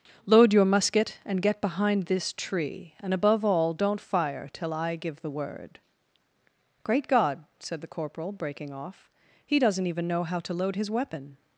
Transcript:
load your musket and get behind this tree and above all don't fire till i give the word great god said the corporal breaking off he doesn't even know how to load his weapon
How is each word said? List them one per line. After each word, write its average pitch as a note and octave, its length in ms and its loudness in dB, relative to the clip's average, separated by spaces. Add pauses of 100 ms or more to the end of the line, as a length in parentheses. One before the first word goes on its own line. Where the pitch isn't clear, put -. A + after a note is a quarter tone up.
(240)
load A3 260 8
your G3+ 140 8
musket G3+ 580 2
and F#3+ 200 -4
get G#3 180 0
behind G3 460 0
this F#3 260 -2
tree E3+ 680 -6
and F#3+ 120 -2
above G#3 320 2
all E3 260 2
don't G3+ 300 -2
fire C#3 540 -2
till E3 200 -6
i E3 220 -4
give D#3+ 240 -8
the D#3 100 -8
word C#3 520 -8 (1040)
great B3+ 240 0
god E3 340 2 (160)
said D#3 220 -8
the D#3 120 -14
corporal D#3+ 380 -8
breaking D3 400 -8
off C#3 380 -12 (360)
he D4 140 0
doesn't F#3+ 280 2
even E3+ 200 -2
know F3 160 0
how F3 160 -4
to F3 140 -8
load F#3+ 240 -2
his G#3 120 -4
weapon E3 460 -6 (220)